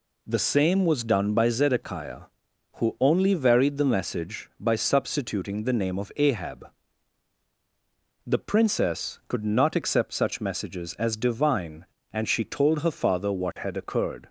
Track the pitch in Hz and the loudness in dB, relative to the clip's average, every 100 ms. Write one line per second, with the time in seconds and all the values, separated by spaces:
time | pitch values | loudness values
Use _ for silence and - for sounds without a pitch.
0 | _ _ - 110 - 147 156 190 180 139 | _ _ -2 -2 2 2 4 2 2 0
1 | 117 98 101 107 117 117 143 127 - 85 | 2 2 4 2 2 2 0 0 -2 -8
2 | 71 64 - _ _ _ _ - 113 - | -8 -12 -16 _ _ _ _ -2 -2 2
3 | 135 175 190 185 127 120 143 143 143 104 | 2 4 2 4 4 6 4 2 2 2
4 | 92 92 85 110 - _ 110 113 - 139 | 0 -6 -6 -10 -16 _ -2 0 2 0
5 | - - 123 101 95 104 113 120 92 92 | 0 -6 -4 -4 -4 -4 -2 0 0 -2
6 | 101 - 147 107 76 64 - _ _ _ | -6 0 0 0 -8 -10 -18 _ _ _
7 | _ _ _ _ _ _ _ _ _ _ | _ _ _ _ _ _ _ _ _ _
8 | _ _ - 120 - 214 220 - 92 82 | _ _ -2 -2 2 2 2 2 0 -2
9 | - - _ 117 107 110 151 165 - 123 | -8 -12 _ -4 0 2 2 0 0 0
10 | 110 - 113 - 101 92 95 92 85 - | 0 -2 -2 -2 -6 -4 -8 -8 -8 -4
11 | 117 107 123 117 151 113 85 78 - _ | -4 0 -2 0 0 0 -4 -10 -18 _
12 | _ 110 110 - 104 - 143 156 160 - | _ -6 -2 -2 -4 0 2 2 -2 0
13 | 107 90 101 98 90 - 98 92 - 120 | 0 2 0 -2 -4 -4 -6 -6 -4 -2
14 | 92 64 - | -2 -6 -14